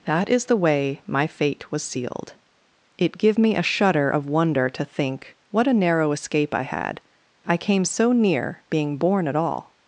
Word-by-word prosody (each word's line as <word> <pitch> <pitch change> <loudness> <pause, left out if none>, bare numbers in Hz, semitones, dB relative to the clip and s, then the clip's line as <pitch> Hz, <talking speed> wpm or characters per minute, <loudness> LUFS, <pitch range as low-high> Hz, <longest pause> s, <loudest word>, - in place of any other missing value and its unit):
That 165 +6 0
is 245 0 +2
the 245 - +3
way 145 -7 +1
my 140 +2 0
fate 150 -3 -3
was 150 0 -4
sealed. 130 -5 -7 0.6
It 170 -2 -1
give 215 0 +3
me 225 -2 +4
a 175 - 0
shudder 165 -7 +3
of 145 +1 -1
wonder 150 -4 +1
to 145 +3 -6
think 140 -2 -6 0.2
what 230 +5 +2
a 270 - +3
narrow 165 -7 +3
escape 150 0 -2
I - - 0
had; - - -6 0.4
I 170 - +2
came 195 +1 +1
so 225 +7 +2
near 210 -8 +1
being 150 -3 -1
born 175 +2 +1
at 135 - -3
all. 160 +2 -3
160 Hz, 190 wpm, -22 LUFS, 145-195 Hz, 0.6 s, me